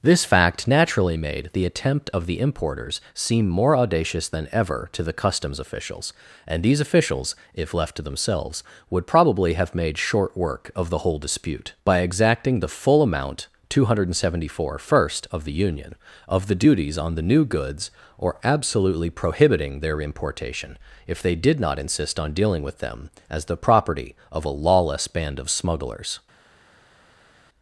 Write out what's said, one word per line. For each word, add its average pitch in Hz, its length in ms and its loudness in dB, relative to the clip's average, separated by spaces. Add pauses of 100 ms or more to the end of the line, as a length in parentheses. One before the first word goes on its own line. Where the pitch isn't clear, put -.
This 170 220 6
fact 90 420 4
naturally 117 480 4
made 73 380 -6
the 92 120 0
attempt 135 440 -2
of 87 160 -2
the 85 140 -2
importers 76 600 -4 (120)
seem 113 340 0
more 107 280 4
audacious 87 520 0
than 78 240 -6
ever 92 420 -2
to 90 100 -4
the 80 100 -4
customs 73 460 -2
officials, - 520 -10 (360)
and 82 160 -2
these 139 160 4
officials, 143 560 0 (180)
if 80 180 -6
left 80 260 -2
to - 40 -8
themselves, 73 640 -4 (260)
would 90 160 -2
probably 101 480 4
have 85 220 -2
made 80 240 -2
short - 360 -2
work 82 400 -4
of 87 140 -4
the 85 100 0
whole 80 200 0
dispute - 540 -8 (120)
by 92 140 4
exacting 110 600 2
the 90 60 -2
full 147 360 4
amount 69 440 -2 (220)
two 139 160 4
hundred 101 300 0
seventy 85 400 -2
four 73 240 -6
FIRST - 500 0
OF 76 160 -6
THE 71 80 -6
UNION 78 400 -2 (340)
of 95 200 0
the 101 80 2
duties 90 420 4
on 80 160 -2
the 80 80 -2
new 131 240 4
goods, 73 460 -6 (260)
or 90 260 -4
absolutely 95 680 0
prohibiting 78 680 2
their 78 200 -2
importation, 69 760 -8 (260)
if - 160 -6
they 87 140 2
did 135 240 2
not 73 180 0
insist - 420 -4
on 76 140 -4
dealing 92 300 2
with 69 160 -8
them 62 320 -10 (180)
as 78 160 -6
the 85 120 -4
property 90 580 2 (160)
of 78 140 -6
a 71 140 -4
lawless 82 480 2
band 76 300 -4
of 67 100 -10
smugglers. - 760 -4 (1400)